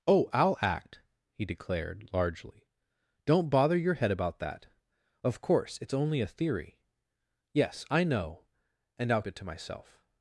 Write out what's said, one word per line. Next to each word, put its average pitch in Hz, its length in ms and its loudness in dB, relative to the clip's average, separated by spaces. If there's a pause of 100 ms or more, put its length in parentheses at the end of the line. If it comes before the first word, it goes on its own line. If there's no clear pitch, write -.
"Oh, 175 260 6
I'll 160 280 4
act!" - 380 -2 (340)
he 107 120 -4
declared, 87 640 -6
largely. 87 540 -2 (600)
"Don't 165 240 2
bother 143 280 4
your 175 180 0
head 110 160 0
about 90 280 -2
that!" 78 280 -8 (560)
"Of 120 180 -2
course, - 400 0
it's - 120 -6
only 147 280 0
a 101 60 0
theory" - 520 -4 (760)
"Yes; - 360 0
I 160 140 2
know! 98 420 -2 (520)
And 120 140 0
I'll 110 140 2
it 95 100 -8
to - 80 -12
myself." - 600 -12 (160)